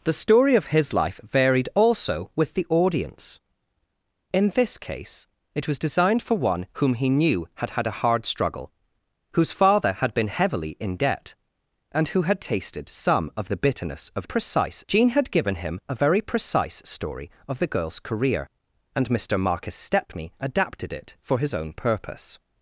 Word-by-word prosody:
The 160 - +1
story 240 - +6
of 220 - +2
his 155 -2 +4
life 95 +5 -1
varied 130 +2 +2
also 225 +2 +3
with 160 -2 -1
the 185 - -1
audience. 165 -2 0 0.9
In 195 +2 +3
this 245 +4 +2
case, - - -6 0.3
it 150 -1 -4
was 150 -2 +1
designed 180 - +3
for 230 - 0
one 90 - -1
whom 135 -3 +2
he 135 +3 -1
knew 135 - +2
had - - -6
had - - -3
a - - -4
hard 115 -1 +1
struggle, - - 0 0.6
whose 165 -1 +3
father 195 - +4
had 105 - -3
been 110 -3 0
heavily 95 - -2
in 95 -4 -5
debt, - - -2 0.6
and 155 +1 0
who 185 - +1
had 195 +3 0
tasted 100 -6 -3
some 80 -3 +3
of 105 -3 -5
the - - -5
bitterness 90 - +2
of - - -6
precise. - - +1
Jean 235 +5 +5
had 280 +1 0
given 100 -3 0
him 85 +1 -7
a 140 - -5
very 155 - +2
precise 230 +1 +1
story - - -5 0.2
of - - -6
the - - 0
girl's 80 -1 -3
career, 110 - -2 0.5
and 130 -3 -1
Mister 115 -4 +1
Marcus 95 -2 -2
Stepney 80 +4 -1
adapted 135 -1 -3
it - - -12
for - - -1
his 150 0 0
own 80 0 -5
purpose. - - -4
140 Hz, 170 wpm, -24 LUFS, -, 0.9 s, story